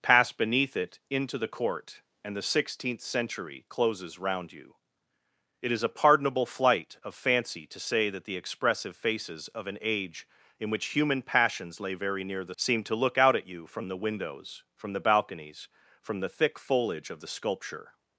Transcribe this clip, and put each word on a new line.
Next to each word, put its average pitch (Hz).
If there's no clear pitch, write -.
Pass 123
beneath 123
it 90
into 135
the 110
court, -
and 104
the 101
sixteenth 127
century 95
closes 98
round 92
you. -
It 123
is 113
a 110
pardonable 143
flight 120
of 101
fancy 120
to -
say 110
that 95
the 98
expressive 98
faces 104
of 98
an 98
age 101
in 107
which -
human 143
passions 110
lay 95
very 98
near 95
the 90
seem 113
to 110
look 123
out 131
at 104
you 85
from 92
the 95
windows, 95
from 101
the 98
balconies, 92
from 101
the 92
thick -
foliage 113
of 80
the 87
sculpture. -